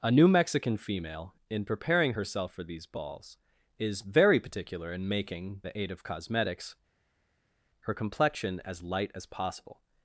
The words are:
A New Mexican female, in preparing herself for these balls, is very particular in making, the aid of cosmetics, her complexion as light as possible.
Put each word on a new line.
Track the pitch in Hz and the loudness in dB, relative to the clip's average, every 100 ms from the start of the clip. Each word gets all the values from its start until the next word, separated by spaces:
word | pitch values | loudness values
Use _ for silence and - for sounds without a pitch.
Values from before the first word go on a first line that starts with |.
A | 117 | 6
New | 127 175 | 8 8
Mexican | 185 170 147 127 110 | 8 4 0 0 -2
female, | - 98 80 80 92 _ _ | -2 -4 -4 -8 -12 _ _
in | 107 | -4
preparing | 101 107 - 175 147 | -2 -4 2 2 2
herself | 110 98 101 92 | 0 -4 -4 -6
for | - | -6
these | 85 82 - | -10 -10 -10
balls, | - 73 71 - - _ _ _ _ | -10 -10 -12 -16 -20 _ _ _ _
is | 107 98 | -4 -4
very | 98 120 202 147 | 2 6 8 6
particular | - 98 87 90 82 | 2 -10 -6 -6 -6
in | 90 95 | -4 -2
making, | 104 98 87 92 98 | -2 -2 -8 -8 -8
the | 90 - | -10 -6
aid | 95 | -6
of | 92 | -6
cosmetics, | - 82 85 113 98 87 - - _ _ _ _ _ _ _ _ _ _ | -8 -8 -2 0 0 -4 -12 -16 _ _ _ _ _ _ _ _ _ _
her | - | -8
complexion | 104 107 - 151 - 98 92 | -4 -6 2 0 2 -6 -6
as | 95 90 | -8 -10
light | 87 92 104 | -4 -2 -2
as | 95 - | -6 -12
possible. | - 92 - - - _ _ | -6 -6 -6 -18 -20 _ _